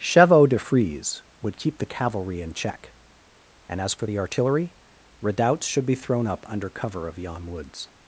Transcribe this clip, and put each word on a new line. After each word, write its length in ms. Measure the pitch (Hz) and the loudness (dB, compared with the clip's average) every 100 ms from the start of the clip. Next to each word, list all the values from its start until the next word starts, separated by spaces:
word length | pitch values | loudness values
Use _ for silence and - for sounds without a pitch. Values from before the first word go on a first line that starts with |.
Chevaux 440 | - 170 175 165 143 | 4 6 8 8 8
de 100 | 120 | 4
frise 640 | - 131 98 71 - - - _ | 2 2 2 -2 -8 -8 -16 _
would 140 | 110 - | -10 -4
keep 200 | 160 - | -6 -4
the 80 | |
cavalry 560 | 139 - 123 110 95 87 | -8 -4 -4 -2 -6 -6
in 120 | 82 | -8
check; 360 | 82 - - - - - _ _ _ _ _ - | -6 -8 -8 -20 -20 -20 _ _ _ _ _ -10
and 100 | 90 | -6
as 140 | 95 | -6
for 140 | - | -4
the 120 | 107 101 | -4 -4
artillery, 560 | 92 - 123 147 175 - _ _ _ - | -2 0 0 0 -4 -10 _ _ _ -6
redoubts 460 | 107 104 117 160 - | -4 2 2 2 -2
should 180 | - | -2
be 100 | 127 | 0
thrown 300 | 131 - 120 | -4 0 -2
up 200 | 110 90 - | 0 -4 -6
under 220 | 107 95 | -8 -8
cover 360 | - 117 95 82 | -8 -8 -6 -8
of 100 | 82 | -8
yon 280 | 90 82 87 | -10 -10 -10
woods. 420 | 85 69 - - _ | -12 -12 -16 -18 _